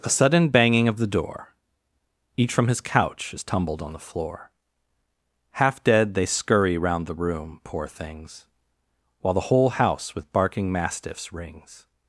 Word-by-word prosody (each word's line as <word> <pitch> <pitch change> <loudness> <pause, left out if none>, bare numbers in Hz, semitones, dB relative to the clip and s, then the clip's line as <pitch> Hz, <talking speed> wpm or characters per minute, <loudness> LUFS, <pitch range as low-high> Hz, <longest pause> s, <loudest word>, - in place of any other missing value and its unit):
a - - -5
sudden 165 +4 +5
banging 115 -3 +5
of 110 -1 -1
the 115 -2 -1
door: 105 +1 -5 0.8
Each 120 0 +1
from 125 -2 +2
his 125 -1 +1
couch - - -1
is - - -9
tumbled 85 -3 -4
on 75 - -10
the 80 - -15
floor: - - -9 1.0
Half 135 0 0
dead, 110 -4 +4
they 95 - 0
scurry 95 -1 +2
round 85 -1 -2
the 85 0 -9
room, 80 -2 -6
poor - - -8
things, 80 0 -15 0.7
While 95 -1 -1
the 95 - -3
whole 130 -1 +5
house - - -1
with - - -11
barking 95 0 -1
mastiffs 85 -1 -6
rings. 80 -2 -16
95 Hz, 160 wpm, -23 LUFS, 85-120 Hz, 1.0 s, sudden